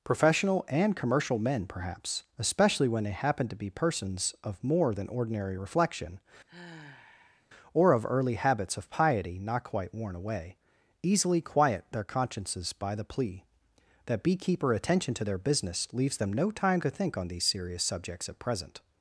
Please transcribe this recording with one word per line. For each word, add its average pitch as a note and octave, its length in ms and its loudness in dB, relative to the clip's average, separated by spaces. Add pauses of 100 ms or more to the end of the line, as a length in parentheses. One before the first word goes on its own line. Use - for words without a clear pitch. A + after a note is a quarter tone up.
Professional E3 640 4
and F#3 280 2
commercial B2 420 0
men A2 300 0
perhaps, - 560 -8 (160)
especially E3+ 480 4
when A2+ 160 2
they G#2 100 -4
happen C3+ 340 0
to - 80 -6
be G#2 140 -6
persons F#2+ 640 -2 (100)
of G2+ 200 -6
more C#3 320 2
than G2 120 -6
ordinary G#2+ 520 -2
reflection, F#2+ 640 -2 (1500)
or E3+ 200 8
of A2+ 120 4
early B2+ 300 2
habits G#2+ 420 2
of G#2 120 -12
piety G#2 500 0
not A2+ 240 -4
quite - 320 -4
worn G#2 220 -6
away, F#2 400 -8 (440)
easily F3+ 380 2
quiet C#3 540 2
their A2 100 -4
consciences G#2 680 -4
by G2+ 200 -6
the G#2+ 120 -6
plea, F#2+ 400 -4 (640)
that A2+ 140 0
beekeeper E3+ 520 2
attention D#3 400 2
to A2+ 100 -4
their G2+ 140 0
business F#2+ 560 -2
leaves C3 240 0
them G2 160 0
no E3 180 0
time F#3+ 300 2
to C#3+ 80 0
think - 280 -2
on F2+ 120 -4
these F2 160 -4
serious F2+ 400 -2
subjects F2 420 -6
at - 120 -14
present. - 420 -6 (200)